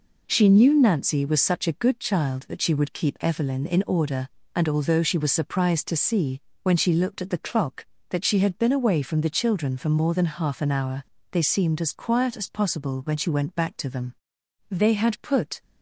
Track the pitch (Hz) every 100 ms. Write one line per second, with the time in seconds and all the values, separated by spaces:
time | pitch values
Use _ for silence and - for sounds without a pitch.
0 | _ _ - - 202 196 254 302 240 156
1 | - 143 139 151 - 180 - 147 240 254
2 | - 190 143 131 - - - 147 143 -
3 | 147 - 165 165 139 131 139 175 202 180
4 | 151 131 131 - - 180 160 147 143 165
5 | 165 151 147 - 151 - 180 165 - 160
6 | - 220 139 131 - - 190 180 - 165
7 | 185 - 190 - - 233 147 - - -
8 | _ 175 - 202 202 - 233 277 240 165
9 | 135 156 151 - 233 202 139 131 151 156
10 | 160 170 170 147 156 135 147 139 131 135
11 | - - _ 175 160 - 170 156 160 -
12 | - 240 254 - - - 196 156 135 131
13 | 139 151 - 143 143 - 165 - 135 127
14 | 123 - _ _ _ _ _ 180 214 208
15 | 233 - - 277 151 - _ _